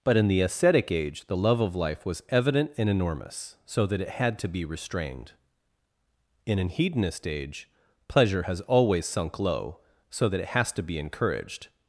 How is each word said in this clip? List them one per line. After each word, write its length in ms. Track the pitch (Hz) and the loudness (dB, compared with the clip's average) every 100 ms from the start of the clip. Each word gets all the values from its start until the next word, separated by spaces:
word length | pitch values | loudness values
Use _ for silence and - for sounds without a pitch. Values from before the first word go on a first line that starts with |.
But 140 | - 113 | 4 4
in 100 | 104 | 6
the 140 | 95 | 4
ascetic 500 | 92 - 175 160 - | 2 4 4 4 2
age 360 | 85 76 71 - | -2 -2 -8 -6
the 100 | 92 | 0
love 240 | 104 120 | 2 2
of 140 | 107 | 0
life 300 | 90 80 78 | 0 -2 -4
was 180 | 95 85 - | -6 -8 0
evident 420 | 123 131 139 147 - | 2 2 2 0 0
and 120 | 107 | 2
enormous, 680 | 98 87 76 - - - - | 2 0 -2 -8 -14 -14 -18
so 200 | - - | -4 0
that 160 | 101 98 | 0 0
it 80 | 95 | -4
had 300 | - 123 110 | -2 -2 0
to 80 | 95 | -4
be 180 | 90 | -4
restrained. 680 | 78 78 - 90 73 65 57 _ _ _ _ _ _ _ _ _ _ _ | -4 -6 -6 -6 -6 -8 -14 _ _ _ _ _ _ _ _ _ _ _
In 140 | - 98 | -2 0
an 100 | 90 | 0
hedonist 580 | - 180 143 90 - 87 | 0 0 0 -2 -2 -6
age 420 | 76 69 - - _ _ _ - | -6 -8 -12 -18 _ _ _ 0
pleasure 360 | 143 113 95 | 2 4 2
has 180 | 87 90 | -2 -6
always 440 | 104 127 117 90 - | 2 4 4 2 0
sunk 320 | - 85 - | -4 -4 -2
low, 420 | 95 67 55 85 _ _ _ | -2 -2 -6 -12 _ _ _
so 180 | - 113 | -2 0
that 120 | 92 | 0
it 80 | 87 | -2
has 240 | 123 117 | 0 0
to 100 | - | -4
be 160 | 85 82 | -4 -4
encouraged. 720 | 76 - 113 60 50 - - _ | -6 -4 -2 -2 -8 -14 -16 _